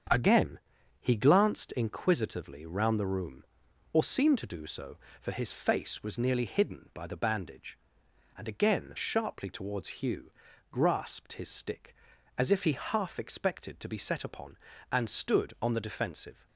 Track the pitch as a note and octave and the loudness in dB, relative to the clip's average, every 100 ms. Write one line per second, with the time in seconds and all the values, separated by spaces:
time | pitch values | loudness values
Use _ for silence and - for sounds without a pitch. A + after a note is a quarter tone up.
0 | - C3+ D#3 A3 D#2 D2 _ _ _ _ | 2 2 6 6 4 -6 _ _ _ _
1 | - A2 B2+ F#3 G#3 - - - A2+ - | 0 6 8 8 6 0 -6 -2 -2 0
2 | - D#3 A2 F2+ - C#2+ E2 F2+ A2 A2 | 0 2 0 -4 -8 -12 -4 0 2 2
3 | G2 F#2+ E2 C2 - _ _ _ _ D#3+ | 2 0 -2 -8 -20 _ _ _ _ 2
4 | D3 - D4 C#4+ - E2 D2+ - C#2 C#2+ | 2 4 4 4 0 -6 -6 -8 -10 -12
5 | - - - A2+ A#2 - - - - - | -20 -8 -6 -4 -4 0 0 0 -2 -6
6 | G#2+ G#2 B2+ B2 A#2+ - D#3+ D#2 - E2+ | -6 -2 0 0 0 0 0 -2 -12 -10
7 | E2+ F2 A2 G#2+ E2 C2+ - - _ _ | -8 -2 0 0 -4 -12 -18 -20 _ _
8 | _ _ _ - G#2 G#2+ G#3+ D3 C#2 - | _ _ _ -10 -10 0 2 2 -2 -6
9 | - - - - G2 - F#2+ G#2 - - | -2 0 -2 -6 -8 -6 -4 -4 -6 -4
10 | C3 E2+ B1+ _ - - _ A#2+ E3+ C#3 | -2 -2 -6 _ -20 -20 _ 2 2 2
11 | - - - - F#2 - - - - _ | -4 -12 -12 -10 -8 -6 -6 -8 -12 _
12 | - - _ - C3 F#3+ E3 C3+ - A3 | -20 -20 _ -2 2 4 2 0 -2 -2
13 | F#3+ - - - - - - - F#2 G#2+ | -2 -6 -8 -2 -2 -2 -14 -10 -6 -4
14 | - D#3+ - - C#2+ - - - - B2+ | -2 -2 -4 -8 -14 -16 -20 -20 -2 0
15 | A#2 - - G#3 - - A#2+ A2+ G#2 - | 0 -2 2 2 2 -2 0 0 -2 -2
16 | G2+ D#2 - - _ | -4 -2 -12 -14 _